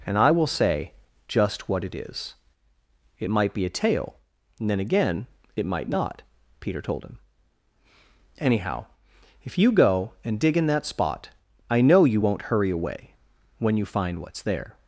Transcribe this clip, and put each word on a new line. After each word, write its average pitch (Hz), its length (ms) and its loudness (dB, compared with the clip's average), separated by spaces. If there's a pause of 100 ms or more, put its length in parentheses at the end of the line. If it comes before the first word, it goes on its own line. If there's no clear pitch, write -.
And 98 120 -2
I 117 140 6
will 165 160 2
say 80 460 -2 (340)
just - 420 0
what 92 140 -2
it 92 120 -8
is. - 400 -12 (840)
It 110 100 -4
might 104 260 2
be 98 100 -2
a 90 60 -2
tail; - 460 -2 (420)
and 107 120 -2
then 98 100 0
again, 117 460 0 (300)
it - 100 -2
might 85 220 -4
not," - 340 -4 (380)
Peter 90 200 -6
told 69 240 -6
him. - 140 -18 (1200)
"Anyhow, 98 480 -2 (560)
if - 160 -8
you 226 140 4
go 101 400 4 (120)
and 110 160 -4
dig 156 160 2
in 165 100 2
that 151 200 0
spot, - 440 -4 (400)
I 120 100 4
know 165 240 8
you 107 160 4
won't 104 240 0
hurry 101 280 0
away, - 440 -6 (440)
when 107 180 0
you 104 80 0
find 87 360 -4
what's - 220 -14
there." 85 340 -6 (100)